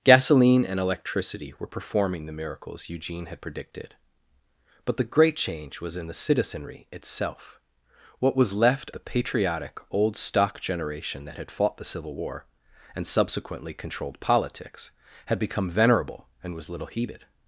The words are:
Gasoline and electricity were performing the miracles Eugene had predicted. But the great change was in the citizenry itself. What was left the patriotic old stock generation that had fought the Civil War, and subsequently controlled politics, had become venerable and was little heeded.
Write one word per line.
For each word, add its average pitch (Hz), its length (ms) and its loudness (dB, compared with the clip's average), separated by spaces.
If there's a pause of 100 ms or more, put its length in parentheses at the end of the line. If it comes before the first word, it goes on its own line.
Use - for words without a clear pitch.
Gasoline 127 600 8
and 95 140 -2
electricity 92 800 -2
were 87 80 -8
performing 92 580 -2
the 78 60 -10
miracles 78 580 -10
Eugene 85 380 -8
had - 120 -12
predicted. - 540 -12 (880)
But - 140 -2
the 127 60 0
great 156 320 4
change 76 440 -6
was 85 160 -6
in 85 120 -6
the 82 60 -8
citizenry - 800 -2
itself. - 680 -6 (580)
What 127 180 0
was 120 180 4
left 117 380 2
the - 80 -14
patriotic 87 800 -2 (100)
old 104 280 0
stock - 420 2
generation 76 680 -6
that 71 120 -12
had 80 160 -10
fought - 240 0
the - 80 -10
Civil 76 320 -6
War, 71 320 -8 (500)
and 90 100 -4
subsequently 82 680 0
controlled - 460 -8
politics, - 680 -2 (360)
had 110 120 0
become 98 320 -2
venerable 98 580 2 (140)
and 90 120 -6
was 82 160 -10
little 78 180 -6
heeded. - 380 -8 (220)